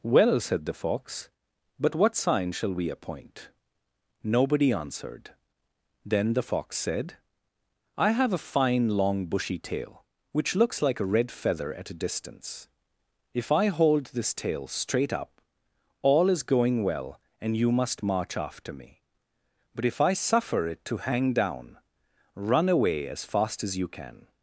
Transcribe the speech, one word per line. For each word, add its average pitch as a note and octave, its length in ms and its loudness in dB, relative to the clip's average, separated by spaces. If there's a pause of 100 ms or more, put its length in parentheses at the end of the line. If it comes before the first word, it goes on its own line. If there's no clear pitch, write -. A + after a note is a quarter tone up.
"Well," D3+ 360 6
said E2+ 260 -2
the E2 80 -4
fox, - 560 -6 (500)
"but C3+ 140 0
what F#3+ 220 2
sign F#2+ 380 0
shall G2 200 -2
we F2 160 -2
appoint?" - 600 -10 (720)
Nobody C3 500 2
answered. C2+ 600 -8 (680)
Then G#2+ 300 2
the B2 80 2
fox - 360 -4
said: G2+ 400 -4 (800)
"I F#3+ 140 2
have A#3 220 0
a - 140 -4
fine B2 460 2
long G2 360 2
bushy F2+ 320 -2
tail, - 460 -8 (260)
which D3 240 -2
looks A#3 260 2
like C3 200 0
a F#2+ 100 0
red A#2+ 220 2
feather D#2 420 -2
at - 160 -12
a E2+ 100 -10
distance; - 680 -8 (680)
if A#2+ 160 -4
I F#3 160 4
hold D3+ 480 2
this A#2+ 180 -2
tail D2 360 -4
straight - 440 -2
up, - 280 -8 (600)
all D3+ 280 6
is C#3+ 260 2
going A#2+ 300 2
well D2 340 -4 (220)
and A2+ 160 -2
you A#2+ 160 2
must B2 300 -2
march F#2+ 340 -2
after D#2 360 -8
me; B1+ 300 -18 (720)
but A2+ 100 -2
if A#2+ 160 0
I E3+ 120 6
suffer A#2 560 0
it - 160 -8
to A2 240 -4
hang B2+ 240 0
down, D2+ 440 -2 (600)
run B2 320 2
away F2 400 2
as - 160 -10
fast G#2+ 400 -2
as F#2+ 120 -4
you F#2 120 -2
can." A1+ 400 -16 (140)